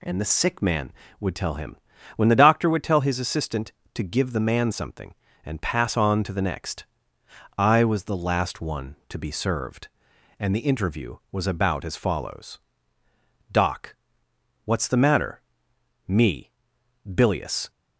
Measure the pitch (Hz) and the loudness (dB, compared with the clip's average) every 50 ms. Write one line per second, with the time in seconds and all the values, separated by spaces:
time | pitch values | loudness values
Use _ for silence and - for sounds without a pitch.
0 | - 85 90 92 104 - - - - 180 - - - 92 82 76 67 64 - - | -6 -4 -4 -4 -2 0 0 0 0 -2 0 0 0 0 0 0 -4 -8 -12 -20
1 | - - - _ 104 95 87 - 95 85 76 73 78 57 52 _ _ _ _ _ | -20 -20 -14 _ -4 -4 -2 -2 -4 -2 -2 -4 -8 -10 -12 _ _ _ _ _
2 | - - - - 110 113 117 113 143 151 156 - - 165 160 160 - - 160 151 | -20 -14 -2 2 4 4 6 8 8 8 6 6 0 0 0 0 2 2 2 4
3 | 135 143 123 123 127 - - 156 - - - 107 110 - _ _ _ _ _ - | 4 2 -2 -2 -4 -4 -2 -4 -4 -2 -4 -4 -4 -6 _ _ _ _ _ -6
4 | 107 87 90 123 135 127 120 110 110 110 117 120 120 117 101 - 85 60 - - | -6 0 0 0 0 2 0 0 0 2 2 2 0 0 -2 -4 -6 -8 -8 -14
5 | 50 50 - _ _ _ _ _ - - 80 80 - - - 120 120 117 - 117 | -16 -16 -16 _ _ _ _ _ -10 -10 -8 -6 -6 -4 0 0 -2 0 0 0
6 | 107 104 104 107 101 - 95 98 95 95 78 - - - - - - _ _ _ | 2 2 2 2 0 -2 -2 -2 -2 -2 -4 -6 -10 -12 -14 -14 -16 _ _ _
7 | _ _ _ _ _ _ - - - - _ - 101 107 113 117 117 113 107 101 | _ _ _ _ _ _ -20 -20 -20 -12 _ 0 2 4 4 4 4 2 2 -2
8 | - - 101 90 87 87 87 87 90 - - - 82 80 78 71 65 67 76 _ | -2 -4 -6 -2 -2 0 0 0 -2 -4 -6 -8 -6 -6 -6 -6 -6 -10 -14 _
9 | _ _ - 80 78 76 71 - - 101 87 73 65 53 - - - - _ _ | _ _ -10 -8 -6 -6 -8 -4 -4 -2 -2 -2 -4 -8 -12 -16 -20 -20 _ _
10 | _ _ _ _ _ _ _ _ 104 98 98 113 139 147 135 - 104 87 73 78 | _ _ _ _ _ _ _ _ -2 -2 -2 0 0 0 0 0 0 -2 -2 -6
11 | 65 58 62 - _ _ - 98 82 95 90 82 98 90 78 69 73 82 - - | -10 -10 -12 -16 _ _ -6 -4 -2 -2 0 0 0 0 0 -2 -4 -8 -10 -4
12 | - 98 85 76 62 50 - - - - - - _ _ _ _ _ _ _ _ | -2 -2 -2 -2 -4 -8 -12 -14 -18 -18 -20 -20 _ _ _ _ _ _ _ _
13 | _ _ _ _ _ _ _ _ _ _ - 110 98 80 67 - - - - _ | _ _ _ _ _ _ _ _ _ _ 2 2 2 2 -2 -8 -14 -20 -20 _
14 | _ _ _ _ _ _ _ _ _ _ _ _ _ - 113 113 - - - 120 | _ _ _ _ _ _ _ _ _ _ _ _ _ -2 -2 -2 0 0 2 4
15 | 131 147 151 110 69 53 - - _ _ _ _ _ _ _ _ _ _ _ _ | 6 6 4 2 0 -4 -8 -16 _ _ _ _ _ _ _ _ _ _ _ _
16 | _ - 95 110 120 101 76 64 - _ _ _ _ _ _ _ _ _ _ _ | _ 0 2 4 4 4 2 -2 -10 _ _ _ _ _ _ _ _ _ _ _
17 | _ 101 92 87 123 110 92 71 - - - - - - _ _ _ _ _ | _ -6 2 4 4 4 4 0 -4 -8 -8 -8 -8 -10 _ _ _ _ _